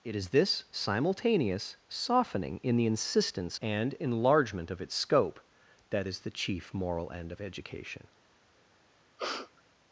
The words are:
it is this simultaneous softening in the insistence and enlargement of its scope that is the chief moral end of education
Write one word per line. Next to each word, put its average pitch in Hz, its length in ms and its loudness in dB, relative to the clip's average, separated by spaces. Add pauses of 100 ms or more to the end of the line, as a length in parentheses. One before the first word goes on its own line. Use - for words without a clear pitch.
it 110 120 -6
is 95 140 -2
this 165 420 4
simultaneous 131 1040 0 (100)
softening 104 760 0
in 123 120 2
the 117 120 4
insistence - 720 0
and 110 320 -2
enlargement 117 800 2
of 90 100 -6
its - 120 -8
scope 110 460 2 (500)
that 101 160 0
is 95 160 -6
the - 100 -8
chief - 420 -6
moral 87 400 -2
end 85 180 -8
of 87 80 -10
education - 680 -12 (1800)